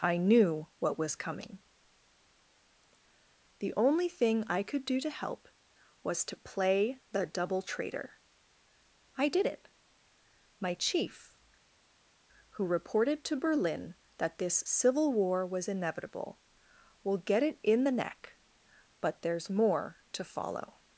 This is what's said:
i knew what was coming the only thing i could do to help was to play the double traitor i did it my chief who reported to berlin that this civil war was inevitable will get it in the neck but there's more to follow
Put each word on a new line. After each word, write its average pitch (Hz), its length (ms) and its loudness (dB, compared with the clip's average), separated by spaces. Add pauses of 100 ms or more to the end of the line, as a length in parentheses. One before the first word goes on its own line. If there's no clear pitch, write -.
i 175 140 2
knew 175 500 4 (120)
what 156 180 0
was 156 180 -2
coming - 440 -10 (2000)
the 202 180 -4
only 311 320 2
thing 226 380 0
i 180 160 0
could 269 200 -4
do 262 160 -2
to 208 120 -4
help - 360 -8 (560)
was 175 220 -2
to - 100 -10
play 196 640 0 (140)
the 190 160 -2
double 180 340 -2
traitor - 520 -8 (1000)
i 277 140 0
did 349 160 2
it - 220 -4 (920)
my 180 140 -4
chief - 640 -4 (1120)
who 202 140 -4
reported 220 600 0
to 302 120 -2
berlin 180 560 0 (240)
that - 220 -4
this 180 260 0
civil 269 480 2
war 185 320 2
was 185 240 -4
inevitable - 720 -6 (640)
will 196 140 0
get 202 260 2
it 302 200 -2
in 226 220 4
the 269 100 2
neck - 420 -6 (680)
but - 220 -2
there's 170 260 -4
more 190 480 2 (160)
to - 100 -10
follow - 520 -8 (240)